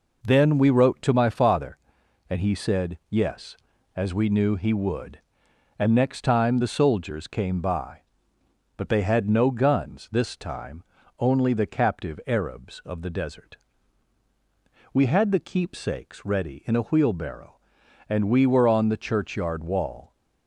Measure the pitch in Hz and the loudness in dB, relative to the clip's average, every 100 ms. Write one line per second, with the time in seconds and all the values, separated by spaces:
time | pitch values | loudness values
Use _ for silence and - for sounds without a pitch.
0 | _ _ 117 135 151 147 139 123 127 - | _ _ 2 4 4 4 4 6 4 2
1 | - 123 117 - 120 87 67 - _ _ | 0 2 0 2 2 2 -4 -16 _ _
2 | _ _ _ 87 101 98 - 95 90 90 | _ _ _ -2 -2 -2 -2 -2 -2 -8
3 | _ 107 92 - - - _ _ _ - | _ -2 -2 -4 -18 -20 _ _ _ -6
4 | 95 90 110 104 104 101 110 107 98 73 | -4 -2 0 2 2 0 0 0 -2 -4
5 | - - _ _ _ _ _ - 107 117 | -10 -18 _ _ _ _ _ -2 2 2
6 | 135 - - 117 117 123 120 - 143 107 | 2 -2 0 2 2 0 -2 2 2 2
7 | 90 78 - - 95 92 92 85 65 - | -4 -12 -8 -6 -4 -2 -2 -4 -6 -18
8 | _ _ _ _ _ _ _ - 98 107 | _ _ _ _ _ _ _ -10 -2 0
9 | 92 117 104 110 131 120 139 123 73 71 | 2 0 2 2 2 2 2 0 -4 -16
10 | - 113 123 - 85 65 60 82 - _ | -6 -4 -4 -8 -10 -10 -12 -16 -20 _
11 | _ _ 123 131 127 110 104 - 117 - | _ _ 0 2 2 0 -2 0 -2 -2
12 | 85 78 - 117 76 62 64 - - 85 | -10 -10 -4 -4 -4 -10 -18 -18 -12 -10
13 | 87 87 78 - _ - _ _ _ _ | -6 -6 -8 -10 _ -20 _ _ _ _
14 | _ _ _ _ _ _ _ _ _ 135 | _ _ _ _ _ _ _ _ _ 0
15 | 131 170 214 196 - 180 175 - - 67 | 2 2 2 0 0 -2 -2 -6 -6 -8
16 | - - 101 101 85 67 - 117 117 156 | -10 -14 -2 -2 -2 -8 -2 -2 2 2
17 | 143 87 78 60 - _ _ _ _ _ | 2 0 -6 -10 -20 _ _ _ _ _
18 | _ 107 101 123 131 127 120 110 110 107 | _ -2 2 2 4 4 4 4 2 -2
19 | - 110 95 - 85 80 80 95 71 60 | -2 -4 -2 -4 -4 -4 -4 -4 -4 -8
20 | - _ _ _ | -20 _ _ _